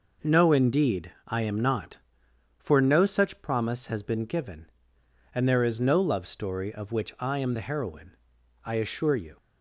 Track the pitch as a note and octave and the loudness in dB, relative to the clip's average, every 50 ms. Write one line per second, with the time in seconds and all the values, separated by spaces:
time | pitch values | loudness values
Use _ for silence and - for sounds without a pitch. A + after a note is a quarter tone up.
0 | _ _ _ _ - D#3 D#3 E3 F3 E3 D3+ C3+ C3 B2+ A#2 D3 D3+ B2+ G2+ F2+ | _ _ _ _ 0 2 4 6 6 6 6 6 4 4 4 2 2 2 0 -2
1 | E2 E2+ - _ _ - A#2 A#2 A2+ G#2+ G#2 G#2+ A#2 C3+ C3+ G#2 - - - _ | -6 -10 -20 _ _ -4 -4 -2 -2 -2 -2 0 0 0 0 -2 -6 -12 -20 _
2 | _ _ _ _ _ _ _ _ _ _ _ _ _ - D3 C3+ C3+ C3 C#3+ E3 | _ _ _ _ _ _ _ _ _ _ _ _ _ 2 4 4 6 4 4 4
3 | F#3+ G3+ - - G3+ - - _ - - C#3 A#2+ A2+ A2+ A#2+ B2+ - - A#2 G#2 | 4 2 2 0 0 0 -2 _ -6 -4 -2 -2 0 -2 -4 -6 -6 -6 -6 -6
4 | G#2 - A2+ A2+ A2+ A2 - E3+ C#3 A2 E2 D#2 E2 _ _ _ _ _ _ _ | -4 -4 -4 -4 -4 -4 -4 -4 -4 -6 -14 -14 -18 _ _ _ _ _ _ _
5 | _ _ _ _ _ _ _ B2+ B2+ C3 B2+ B2 A#2+ A#2+ A2+ A2+ B2 C3 D3 F3+ | _ _ _ _ _ _ _ 0 2 2 2 2 2 0 0 0 0 2 2 2
6 | G3 E3 A2 F#2+ F2 - - - G#2+ F#2+ F#2 F#2 F#2+ G#2 - G#2+ G#2 G2+ A#2 A2 | 2 0 -2 -2 -4 -8 -10 -8 -6 -6 -4 -4 -6 -6 -8 -10 -10 -4 -4 -4
7 | G#2+ - - - B2 C3 C#3 C#3 C3+ B2+ B2 A2+ G2 A#2 D3 D3+ B2 F2+ D#2 D2+ | -4 -4 -8 -8 -6 -4 -4 -2 -2 -2 -4 -4 -4 -4 -4 -4 -4 -6 -8 -12
8 | D2+ - _ _ _ _ _ _ _ _ _ _ _ A2+ A2+ A2+ A2 - - - | -20 -20 _ _ _ _ _ _ _ _ _ _ _ -4 -2 -2 -2 -4 -4 -2
9 | D#3+ D3+ C#3+ A2+ E2+ D2+ - _ _ _ _ _ | 0 0 0 0 -4 -10 -18 _ _ _ _ _